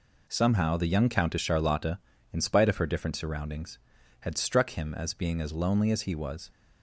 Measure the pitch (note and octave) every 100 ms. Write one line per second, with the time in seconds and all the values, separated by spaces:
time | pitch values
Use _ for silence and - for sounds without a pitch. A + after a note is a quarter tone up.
0 | _ _ _ - A#2 A2 D#2+ E2+ E2+ F#2+
1 | A#2+ - E2+ E2 - D#2+ D#2 D2+ D#2+ E2+
2 | _ _ _ E2+ - G2+ G#2+ - D#2+ E2
3 | D#2+ - D#2+ D2+ D2+ D2+ - - _ _
4 | _ _ F2 D#2 - B2 B2+ - D#2 D2+
5 | E2 - E2+ E2+ D2+ D#2 F2 G#2 G#2+ A2
6 | - D#2 D2 D#2 - _ _ _